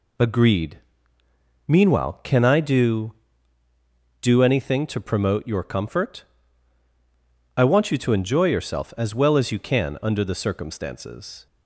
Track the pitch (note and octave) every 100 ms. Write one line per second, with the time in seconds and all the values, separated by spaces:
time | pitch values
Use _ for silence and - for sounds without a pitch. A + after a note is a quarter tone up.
0 | _ _ A#2+ A#2 A#2 F#2+ D#2 F2 _ _
1 | _ _ _ _ _ _ - E3 G3+ G#2
2 | B1+ - - C3 B2 D3+ C#3+ C3 A#2+ A2+
3 | A2 - _ _ _ _ _ _ _ _
4 | _ _ A#2+ B2 B2+ C3+ - C3+ D3+ -
5 | - G#2+ G2 G#2+ - G2+ - G2 G2+ E3+
6 | G3 - _ _ _ _ _ _ _ _
7 | _ _ _ _ _ - B2+ G3 G#3+ D3
8 | - G#2 F#2 C#3 F3+ G2 - D2+ - -
9 | A2+ A2 C#3+ D3 A#2+ G#2+ - B2+ D2+ D2
10 | A2 G#2 F#2+ F2+ G#2+ F#2 D#2 - D2+ A#1+
11 | A1+ A#1+ - - _ _